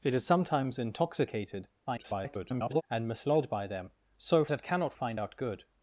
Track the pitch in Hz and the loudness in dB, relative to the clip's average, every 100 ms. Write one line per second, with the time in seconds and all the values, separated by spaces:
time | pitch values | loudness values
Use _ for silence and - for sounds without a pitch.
0 | 143 127 - 175 175 147 131 127 113 110 | 2 2 4 4 4 0 0 -2 -4 0
1 | 165 - 131 110 101 98 87 _ - 120 | -2 0 0 0 -4 -8 -10 _ -6 -6
2 | - 101 95 101 90 127 120 139 - 113 | -4 -4 -4 -6 -4 -2 0 0 0 -2
3 | 113 113 143 156 139 104 101 95 92 _ | 0 -2 2 2 2 -4 -4 -6 -8 _
4 | _ _ - 165 147 147 - 180 160 - | _ _ 2 4 4 -2 0 0 -2 -2
5 | 123 113 104 - 123 95 - _ | -4 -2 -6 -4 -4 -4 -12 _